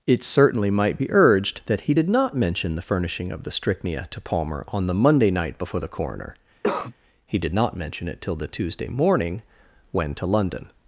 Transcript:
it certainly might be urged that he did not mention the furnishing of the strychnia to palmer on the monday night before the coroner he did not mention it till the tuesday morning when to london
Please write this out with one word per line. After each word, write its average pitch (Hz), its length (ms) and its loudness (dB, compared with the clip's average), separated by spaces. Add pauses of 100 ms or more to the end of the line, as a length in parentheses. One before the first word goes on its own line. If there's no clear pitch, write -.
it 123 160 4
certainly 117 480 4
might 101 260 2
be 135 160 -4
urged 117 560 4
that 101 140 0
he 151 140 0
did 160 160 2
not 247 280 0
mention 90 380 0
the 82 80 -4
furnishing 90 500 -4
of 80 140 -10
the 90 80 -8
strychnia 87 580 -4
to - 100 -10
palmer 78 480 -4
on 95 200 -2
the 90 60 0
monday 120 360 6
night 85 280 -2
before 90 220 -4
the 80 80 -6
coroner 58 480 -8 (920)
he 104 120 -2
did 82 140 -2
not 110 220 2
mention 80 320 -8
it - 140 -8
till 87 160 -4
the 78 100 -6
tuesday - 400 -6
morning 120 560 0 (480)
when 76 240 -2
to - 100 -6
london 92 460 0 (160)